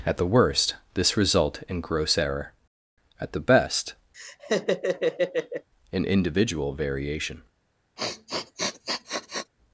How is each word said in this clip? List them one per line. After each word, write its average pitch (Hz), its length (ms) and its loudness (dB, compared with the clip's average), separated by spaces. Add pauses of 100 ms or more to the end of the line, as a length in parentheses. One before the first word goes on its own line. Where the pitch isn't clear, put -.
At 80 140 0
the 90 80 2
worst, 92 500 4 (200)
this - 200 2
result 90 540 2
in 90 100 -4
gross 80 380 0
error; 71 360 -2 (680)
at - 140 -8
the 95 60 -2
best, - 540 2 (2000)
in 92 140 0
individual 87 680 2
variation. 71 720 -4 (2250)